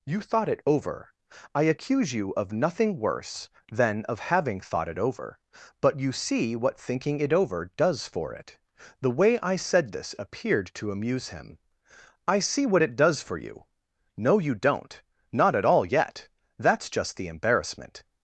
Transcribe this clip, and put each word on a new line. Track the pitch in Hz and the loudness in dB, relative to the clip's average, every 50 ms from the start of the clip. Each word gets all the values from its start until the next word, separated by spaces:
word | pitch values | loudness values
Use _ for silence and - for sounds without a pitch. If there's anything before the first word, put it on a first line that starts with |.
| _ | _
You | 131 156 208 | -4 -4 -4
thought | 202 _ - 226 214 160 | -2 _ 0 0 2 0
it | 127 - - | -2 0 2
over. | 139 151 139 - - 71 - - - _ _ _ _ - - - - _ | 2 2 2 2 -4 -8 -8 -12 -20 _ _ _ _ -20 -20 -20 -4 _
I | 143 | 2
accuse | 156 160 156 - - - 269 269 240 139 | 4 4 2 0 0 0 2 2 2 0
you | 123 110 101 95 | 0 -2 -2 -2
of | - - 104 92 | -2 -2 -2 -2
nothing | 107 110 135 170 175 - 226 214 190 | -2 -2 -2 -2 0 0 0 0 0
worse | 131 107 95 64 62 - - - - - _ _ _ _ - | 0 0 0 0 -2 -6 -12 -14 -14 -14 _ _ _ _ -8
than | 113 107 123 110 104 110 107 | 2 2 2 2 2 -2 -4
of | - 120 - - - | -4 -6 -6 0 2
having | 170 185 160 131 101 92 | 2 2 2 0 -4 -6
thought | - - - 85 82 | -6 -2 -2 -2 -2
it | 82 82 | -2 -4
over. | 85 101 131 - - 65 53 - _ _ _ _ - - - _ _ | -2 -2 -2 -2 -4 -12 -12 -14 _ _ _ _ -20 -20 -20 _ _
But | - 139 - 139 | 2 2 2 2
you | 135 135 | -4 -4
see | 127 - - - 277 254 147 113 117 | -4 -4 -4 -2 0 0 0 0 -2
what | 117 117 - - - | 0 0 -2 -2 -2
thinking | - - 123 131 - 147 147 147 | -6 -4 -4 -2 -2 -4 -2 -2
it | 147 135 | 0 2
over | 151 180 196 123 92 85 87 92 _ | 2 2 2 0 -2 -6 -6 -8 _
does | - 147 185 156 110 - | 0 2 2 2 -2 -8
for | - - 92 78 64 57 | -8 -6 -6 -6 -6 -8
it." | - - - - _ _ _ _ _ - - _ _ | -12 -16 -20 -20 _ _ _ _ _ -20 -20 _ _
The | - 127 | -2 -2
way | 120 135 190 220 240 226 | 2 4 4 4 4 2
I | - 180 190 | 0 -2 -2
said | 180 - - - 180 156 110 | -2 -2 2 2 2 2 2
this | - 65 - - - | -8 -10 -10 -10 -10
appeared | - 202 _ - - - 226 170 110 92 - _ | -12 -12 _ -12 -8 0 0 0 0 0 -4 _
to | - 113 104 | -8 -6 -6
amuse | 98 98 107 120 127 127 - - | -4 -4 -4 -4 -4 -4 -6 -10
him. | 95 78 65 52 - _ _ _ _ _ _ _ - - - - _ _ _ | -12 -14 -14 -16 -20 _ _ _ _ _ _ _ -20 -20 -20 -20 _ _ _
"I | - 190 208 | 0 0 0
see | - - - 285 277 | 0 0 0 0 0
what | 240 190 175 | 4 4 4
it | 160 143 120 | 4 2 4
does | 113 147 175 151 - | 4 4 4 4 0
for | - - 95 | -6 -8 -8
you!" | 78 57 53 52 - - _ _ _ _ _ _ _ _ _ _ | -8 -8 -12 -14 -16 -20 _ _ _ _ _ _ _ _ _ _
"No, | - 107 131 190 | -2 2 2 4
you | 220 165 147 123 | 4 2 -2 -4
don't! | 98 - 135 113 - - - - - _ _ _ _ _ _ - | 2 2 0 0 0 -6 -14 -20 -20 _ _ _ _ _ _ 2
Not | 120 165 196 143 | 4 4 4 4
at | - 185 | 4 4
all | 156 180 151 101 | 6 4 4 4
yet. | 87 117 156 - - _ - - _ _ _ _ _ _ | 2 2 0 0 0 _ -18 -20 _ _ _ _ _ _
That's | - 113 160 214 214 - | 0 2 2 2 2 -4
just | - - - 87 - - | -4 -2 -2 -2 -2 -6
the | - 95 | -8 -8
embarrassment." | 85 80 80 - 110 120 98 82 - - - 62 - _ - _ _ _ _ | -8 -8 -2 0 2 2 2 0 -4 -12 -12 -16 -18 _ -20 _ _ _ _